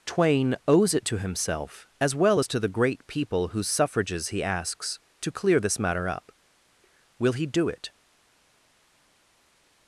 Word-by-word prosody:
Twain 140 -7 +3
owes 170 +6 +6
it - - 0
to 115 - -1
himself, 90 -6 -4
as 140 0 +2
well 200 +3 +5
as 135 - +2
to 125 - -1
the 110 -1 -1
great 120 +7 0
people 115 -12 -2
whose 105 -3 -3
suffrages 95 - 0
he 100 - -4
asks, 90 -3 -3 0.2
to - - -4
clear - - +3
this - - 0
matter 90 +1 -1
up. 95 - -7 0.9
Will 125 +2 +3
he 155 +6 -3
do 165 +4 +1
it? - - -7
120 Hz, 150 wpm, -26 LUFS, 95-145 Hz, 0.9 s, owes